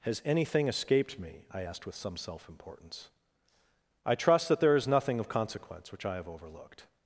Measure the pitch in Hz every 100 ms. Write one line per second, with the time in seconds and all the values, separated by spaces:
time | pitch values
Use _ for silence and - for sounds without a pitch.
0 | - 113 151 160 156 151 143 - - 135
1 | 139 - 82 - - 95 90 90 98 -
2 | 101 87 - 82 - 82 - - 82 -
3 | - _ _ _ _ _ _ _ _ _
4 | - 123 - 165 - 160 156 147 120 139
5 | - 117 104 113 110 - - 87 - 98
6 | 101 92 87 82 80 78 - - - _